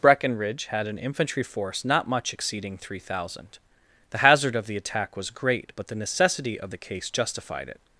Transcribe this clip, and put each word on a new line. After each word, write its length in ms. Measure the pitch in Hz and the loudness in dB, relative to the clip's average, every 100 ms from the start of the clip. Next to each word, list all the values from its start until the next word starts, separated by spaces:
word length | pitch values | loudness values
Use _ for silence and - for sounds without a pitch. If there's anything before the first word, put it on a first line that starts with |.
Breckinridge 640 | 143 139 135 113 104 117 | 8 6 4 0 -2 -4
had 220 | - 110 107 | -4 -4 -2
an 100 | 104 | -4
infantry 460 | 127 143 156 - | -6 -2 -2 -2
force 420 | 120 - 98 - | -4 -4 -4 -4
not 220 | 123 156 - | 0 0 2
much 260 | 123 - | -2 -2
exceeding 460 | - - 104 101 95 | -6 -6 -4 -8 -10
three 220 | - 95 | -10 -10
thousand. 580 | - 92 87 - 87 - _ _ _ _ _ | -6 -6 -4 -10 -16 -20 _ _ _ _ _
The 80 | 110 | 6
hazard 380 | 135 147 139 113 | 8 8 6 -2
of 100 | 107 | -4
the 100 | 104 | -6
attack 400 | - 110 98 - | -4 -4 -4 -6
was 140 | 95 | -10
great, 420 | - 131 123 - - | -4 0 0 -4 -12
but 120 | 101 | -8
the 80 | 110 | -6
necessity 600 | 107 - 180 - 127 104 | -6 2 2 2 -6 -6
of 140 | 98 | -8
the 80 | 95 | -10
case 340 | - 92 - | -8 -8 -4
justified 580 | - 113 - - 71 65 | -2 -2 -4 -8 -8 -8
it. 100 | - _ | -14 _